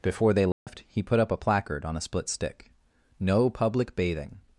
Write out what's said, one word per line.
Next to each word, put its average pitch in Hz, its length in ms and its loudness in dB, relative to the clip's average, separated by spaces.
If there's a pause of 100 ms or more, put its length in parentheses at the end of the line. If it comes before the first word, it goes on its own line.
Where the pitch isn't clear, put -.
Before 104 320 2
they 98 140 4
left - 400 -6
he - 160 -4
put 117 160 2
up 113 120 2
a 90 60 0
placard 95 480 -2
on 80 120 -4
a 78 40 -4
split - 280 -6
stick. - 440 -8 (460)
No 101 320 4
Public 117 440 -2
Bathing! 87 460 -2 (180)